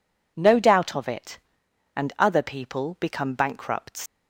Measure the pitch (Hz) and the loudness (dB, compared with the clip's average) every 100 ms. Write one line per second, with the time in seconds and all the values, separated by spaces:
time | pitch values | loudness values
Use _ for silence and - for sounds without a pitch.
0 | _ _ _ - 190 233 214 190 175 147 | _ _ _ 2 4 6 6 4 2 -6
1 | 127 117 - - _ _ _ _ _ - | -6 -8 -12 -20 _ _ _ _ _ -6
2 | 143 - 208 170 - 139 127 135 143 180 | -6 0 2 2 0 -10 -8 -6 -6 -6
3 | 160 - 135 127 139 - - 113 - - | -6 -4 -6 -2 -2 -2 -6 -6 -6 -16
4 | - _ | -16 _